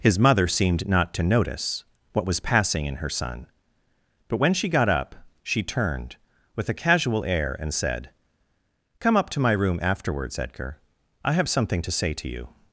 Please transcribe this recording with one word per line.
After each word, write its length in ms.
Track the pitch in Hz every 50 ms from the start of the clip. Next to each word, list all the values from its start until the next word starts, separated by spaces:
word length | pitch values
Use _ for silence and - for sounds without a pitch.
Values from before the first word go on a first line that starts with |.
His 160 | - 117 90
mother 300 | 92 120 135 131 98 90
seemed 420 | 85 - - 101 92 87 82 - 95
not 240 | 98 90 85 - -
to 100 | - 85
notice 600 | 87 110 120 87 69 67 - - - - - - _ _ _ _ _ _
what 120 | 110 90
was 140 | 95 87 -
passing 480 | - - 127 113 98 - - 80 73
in 80 | 71 69
her 140 | 65 - 71
son, 360 | - - - 62 60 60 64 _ _ _ _ _ _ _ _ _ _ _ _ _ _ _ _
but 100 | _ 120
when 160 | 98 135 170 190
she 140 | - -
got 220 | 185 160 147 120 104
up 260 | 87 67 65 - - - - - _ _ _
she 180 | - - 110
turned, 540 | 98 - - 123 110 87 69 65 60 62 - _ _ _ _ _ _ _ _
with 140 | - 107 -
a 40 | 110
casual 520 | - - 170 170 175 - 131 113 110 71
air, 300 | - 80 78 73 67 65 -
and 140 | 78 76 73
said: 360 | - - 69 60 60 64 - _ _ _ _ _ _ _ _ _ _ _ _ _ _ _ _ _
"Come 200 | _ - 233 226
up 100 | 202 185 -
to 100 | - 147
my 120 | 131 120
room 260 | 107 98 98 95 87 80
afterwards, 560 | 85 90 98 - - - 76 71 67 60 -
Edgar, 400 | - 64 60 - - 64 67 69 _ _ _ _ _ _ _ _ _
I 120 | - 139 151
have 160 | 180 165 -
something 320 | - 135 113 - - 87
to 100 | 82 -
say 240 | 78 - - 82 76
to 140 | - - 67
you." 200 | 60 60 60 - - _ _ _